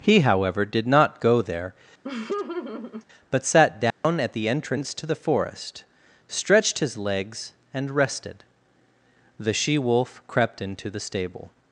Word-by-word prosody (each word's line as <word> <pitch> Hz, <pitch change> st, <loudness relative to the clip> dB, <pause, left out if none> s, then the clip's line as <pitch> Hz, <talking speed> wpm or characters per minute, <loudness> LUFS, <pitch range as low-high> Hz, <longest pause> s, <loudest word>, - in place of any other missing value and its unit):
He, 210 Hz, -1 st, +7 dB
however, 100 Hz, -, +2 dB
did 110 Hz, +3 st, -2 dB
not 145 Hz, +3 st, +5 dB
go 120 Hz, +1 st, +4 dB
there, 90 Hz, -2 st, -7 dB, 1.6 s
but 130 Hz, 0 st, 0 dB
sat 155 Hz, +1 st, +6 dB
down 150 Hz, +8 st, 0 dB
at -, -, -1 dB
the 110 Hz, -1 st, -2 dB
entrance 145 Hz, +1 st, -3 dB
to 160 Hz, -, -9 dB
the 160 Hz, -, 0 dB
forest, -, -, -3 dB, 0.4 s
stretched 210 Hz, +2 st, +3 dB
his 130 Hz, -8 st, -3 dB
legs 100 Hz, +2 st, -5 dB, 0.2 s
and 135 Hz, +1 st, -5 dB
rested. 140 Hz, -2 st, -1 dB, 0.9 s
The 110 Hz, 0 st, -1 dB
she 150 Hz, +7 st, +2 dB
wolf 125 Hz, -1 st, 0 dB
crept 115 Hz, -5 st, 0 dB
into 95 Hz, +1 st, -8 dB
the 105 Hz, 0 st, -8 dB
stable. 90 Hz, -3 st, -7 dB
120 Hz, 140 wpm, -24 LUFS, 105-145 Hz, 1.6 s, He